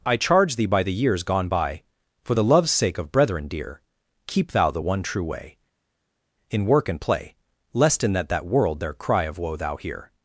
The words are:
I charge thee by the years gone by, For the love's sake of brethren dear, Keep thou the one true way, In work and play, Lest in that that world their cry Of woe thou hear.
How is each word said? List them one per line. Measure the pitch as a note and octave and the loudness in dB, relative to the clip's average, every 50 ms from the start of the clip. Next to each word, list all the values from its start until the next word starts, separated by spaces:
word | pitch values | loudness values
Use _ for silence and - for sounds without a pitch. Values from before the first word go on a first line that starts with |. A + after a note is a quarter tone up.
| _ | _
I | B2 B2 | 0 0
charge | A#2+ - - F3 F#3+ G3 E3+ B2 | 0 2 4 6 6 6 4 2
thee | A2 A2+ | -2 0
by | F#2+ G2+ F#2+ | 2 2 2
the | F#2 F#2+ F2+ | 2 0 -2
years | G2+ C3+ C3 G2 F2 | 0 0 0 0 0
gone | E2+ - F#2+ F#2+ F#2 | -2 -2 -2 -2 0
by, | F2 F#2 F2 D#2 C#2+ D2+ D2 _ _ _ _ _ _ _ _ _ | 0 0 0 0 -2 -6 -10 _ _ _ _ _ _ _ _ _
For | - | -2
the | A#2+ A2+ G#2+ | 0 0 4
love's | A2 C#3+ F3 E3+ D#3+ | 4 4 4 4 2
sake | - - A#2+ F#2 E2+ | -2 0 0 -2 -2
of | - E2 D2 | -4 -10 0
brethren | - C3 C#3+ A#2 F2+ D#2 D2 C#2+ | 2 2 2 2 0 -6 -6 -6
dear, | E2 D#2 C#2+ - C#2 - _ _ _ _ _ _ _ _ _ - | -6 -8 -8 -10 -12 -16 _ _ _ _ _ _ _ _ _ -4
Keep | - F#3+ E2+ - | -2 -2 -2 0
thou | - G#2+ E2+ D#2 | 2 2 2 2
the | D2 E2 | 2 0
one | D2+ F2 F#2+ G2 | -2 0 -2 -2
true | F2+ - - G#2 F2 | -2 -4 -4 -4 -4
way, | D#2+ C2 A#1+ - - _ _ _ _ _ _ _ _ _ _ _ _ _ _ _ _ _ _ _ _ | -4 -6 -10 -12 -18 _ _ _ _ _ _ _ _ _ _ _ _ _ _ _ _ _ _ _ _
In | - G#2 G2+ | -2 -2 2
work | G2+ C3+ D3+ - | 4 2 2 2
and | - F2 D#2 | 0 -6 -4
play, | - - G2+ - - - _ _ _ _ _ _ _ _ | -2 -2 -2 -2 -4 -12 _ _ _ _ _ _ _ _
Lest | - A2+ C#3+ D#3 D3 - | 0 2 4 4 4 2
in | - G#2+ F#2+ | 0 0 0
that | F2+ E2 - | 0 0 -2
that | F#2 D#2 - | -4 -4 -2
world | F2 G#2 C#3 A2 E2+ D#2 D2+ | 0 0 2 2 2 0 -2
their | E2 D#2 D2+ | -6 -8 -8
cry | _ - - A#2 F#2+ E2 | _ -2 0 0 0 0
Of | D#2 D2+ | -2 -4
woe | F2+ E2+ E2 D#2 | -6 -4 -4 -4
thou | D#2 D#2+ D2+ D2 | -4 -4 -6 -6
hear. | - - E2+ A#1+ G1+ - _ _ _ | -6 -8 -10 -10 -10 -14 _ _ _